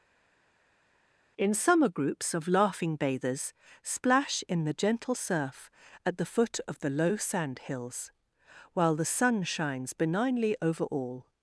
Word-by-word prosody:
In 200 +1 +2
summer 310 +2 +6
groups 145 +1 -2
of 170 0 -3
laughing 185 -4 +3
bathers 135 -1 -2 0.3
splash 260 +2 +2
in 170 -4 0
the 150 - 0
gentle 225 - 0
surf 150 - -3 0.4
at 180 -1 0
the 180 - -2
foot 230 +6 0
of 170 -6 -9
the 150 - -2
low 165 +8 +1
sand 160 - -2
hills, 125 -3 -7 0.6
while 165 -4 +3
the 165 - -1
sun 230 +3 +3
shines 140 -6 -3
benignly 215 +6 +1
over 165 0 0
all. 125 -3 -6
170 Hz, 135 wpm, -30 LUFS, 145-210 Hz, 0.6 s, summer